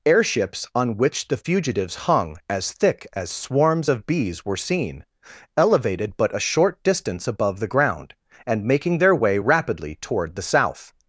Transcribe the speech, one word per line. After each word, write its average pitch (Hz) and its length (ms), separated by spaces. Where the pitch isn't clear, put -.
Airships 151 680
on 120 240
which 131 300
the 135 100
fugitives 131 580
hung 92 420
as 98 220
thick - 420
as 92 160
swarms 151 640
of 120 180
bees 113 380
were 98 120
seen, 107 480
elevated 107 600
but 110 180
a 104 40
short 180 460
distance 143 420
above 101 320
the 110 80
ground, 107 480
and 110 200
making 147 340
their 185 160
way 104 240
rapidly 101 600
toward 87 380
the 95 80
south. - 500